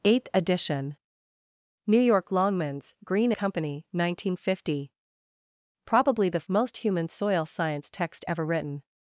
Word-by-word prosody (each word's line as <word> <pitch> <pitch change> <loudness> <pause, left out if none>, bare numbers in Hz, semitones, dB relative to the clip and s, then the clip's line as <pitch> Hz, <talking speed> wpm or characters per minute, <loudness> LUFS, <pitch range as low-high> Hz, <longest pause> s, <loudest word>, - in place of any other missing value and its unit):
Eighth 230 +5 +4
Edition. 155 -6 +1 0.9
New 220 +2 +6
York: 225 -7 +4
Longmans, 185 -7 -1
Green 220 +5 +2
Company, 170 -7 -4
nineteen 175 +2 -1
fifty. 155 -8 -3 0.9
Probably 230 -5 +4
the 170 -2 -3
most 225 +4 +1
human 185 -8 -1
soil 190 -3 0
science 155 -3 -3
text 175 -4 -4
ever 170 -2 -2
written. 150 -3 -3
180 Hz, 120 wpm, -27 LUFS, 160-205 Hz, 0.9 s, New